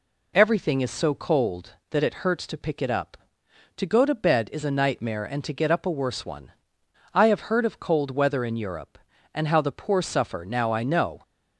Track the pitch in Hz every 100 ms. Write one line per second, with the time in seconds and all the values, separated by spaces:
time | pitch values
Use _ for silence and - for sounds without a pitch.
0 | _ _ _ 196 208 214 - 135 127 -
1 | 156 143 - 151 113 90 - - _ 151
2 | 139 - 185 180 - 156 - 143 127 107
3 | 80 - _ _ _ _ _ - 170 220
4 | 277 285 175 123 113 - 147 139 139 120
5 | 113 107 104 143 139 135 151 170 190 147
6 | 131 - - 73 67 _ _ _ _ _
7 | _ 180 220 208 - 226 226 - - 160
8 | 139 131 139 131 120 113 101 82 71 _
9 | _ _ _ - 156 160 143 - - 196
10 | 170 151 120 87 92 123 117 113 120 170
11 | 98 73 _ _ _